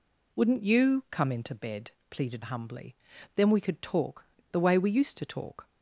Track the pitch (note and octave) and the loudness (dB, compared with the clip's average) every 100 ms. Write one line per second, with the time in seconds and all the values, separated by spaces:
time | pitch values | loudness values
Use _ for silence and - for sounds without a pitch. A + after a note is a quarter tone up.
0 | _ _ _ - A3+ B3+ G3+ A#3 C4 C4+ | _ _ _ 0 2 2 2 4 4 0
1 | - - C3+ B2 - A#2 A#2 G#2+ A2+ _ | -4 -4 -2 -2 -6 -10 -8 -8 -12 _
2 | _ - C3 A#2 G#2+ B2 A2+ B2 - - | _ -6 -6 -6 -8 -8 -8 -12 -14 -20
3 | _ - - - G3+ G#3+ - D#3 - F3+ | _ -20 -6 2 4 4 2 -6 -2 -2
4 | - - _ _ _ F3+ F3+ F#3 G3+ A3 | -2 -8 _ _ _ 2 4 4 4 0
5 | C#4+ - - - - - - _ | 0 -4 -10 -8 -10 -14 -20 _